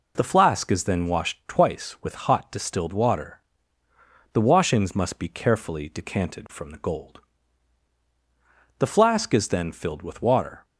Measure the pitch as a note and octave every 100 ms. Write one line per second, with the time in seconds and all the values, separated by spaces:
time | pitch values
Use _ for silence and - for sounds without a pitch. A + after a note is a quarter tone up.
0 | _ - C3+ F#3 F#3+ A2 - F#2+ - F2+
1 | F2 E2+ D#2+ - - - D#3 - - -
2 | - - - B2+ - G2+ - G2 E2 G2
3 | A#2+ F#2 D2 - _ _ _ _ _ _
4 | _ _ _ A#2 A2 F3+ F3 A#2+ F#2+ G2+
5 | F2 - F2+ - B2 A2 - D#2+ D2 F2
6 | - G#2 E2+ - - - D2 D2+ - D2+
7 | - - _ _ _ _ _ _ _ _
8 | _ _ _ _ _ _ _ _ - -
9 | A3+ A3 - G#2+ - F2+ E2+ - E2+ D#2
10 | - - A#2 B2 C#2+ - _